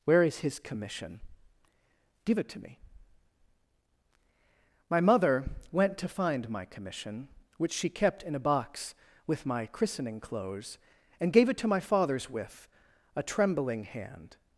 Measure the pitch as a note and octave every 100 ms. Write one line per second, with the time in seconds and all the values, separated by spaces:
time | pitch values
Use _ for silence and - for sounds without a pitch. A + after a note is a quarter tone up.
0 | - E3+ E3 - D3+ - - A2+ G#2 -
1 | E2+ F#2 - - - _ _ _ _ _
2 | _ _ - A3 - - - - - -
3 | - - _ _ _ _ _ _ _ _
4 | _ _ _ _ _ _ _ _ _ E3+
5 | F3+ A#3+ F3 C3 C3+ - - E3 G3 G3
6 | F3+ - F3+ C3+ G#2+ G#2 F#2 - G2 -
7 | A2 G#2+ C#3 - _ _ E3 - E3+ -
8 | G#3 - F3 C#3+ C#3+ C#3+ A2 - - -
9 | - _ - D#3 C3+ A#2+ A2+ - G#3+ -
10 | B2 A2 - A2+ F#2+ G2 A2 - _ _
11 | _ _ E3+ A3+ B3 - A3+ F#3+ - G3+
12 | E3 C3 - A#2 G2 - - _ _ _
13 | _ - - - G3+ D#3 C3 A2+ G2+ A#2
14 | G2 - D#2+ - _